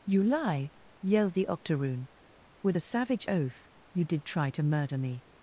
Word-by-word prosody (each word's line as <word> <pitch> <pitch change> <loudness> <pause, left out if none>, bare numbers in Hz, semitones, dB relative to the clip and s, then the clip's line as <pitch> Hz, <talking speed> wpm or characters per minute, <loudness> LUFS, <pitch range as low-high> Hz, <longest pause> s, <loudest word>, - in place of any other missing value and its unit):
"You 195 -1 +4
lie!" 200 - +1 0.3
yelled 200 -1 +3
the 190 +1 +2
octoroon, 135 -6 -1 0.5
with 190 -3 +2
a 175 - +2
savage 245 +6 +2
oath. 145 -10 -2 0.2
"You 175 -2 +1
did 160 -1 -2
try 150 -6 0
to 155 +3 -1
murder 150 -2 +1
me!" 125 -1 -4
165 Hz, 165 wpm, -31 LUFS, 140-195 Hz, 0.5 s, You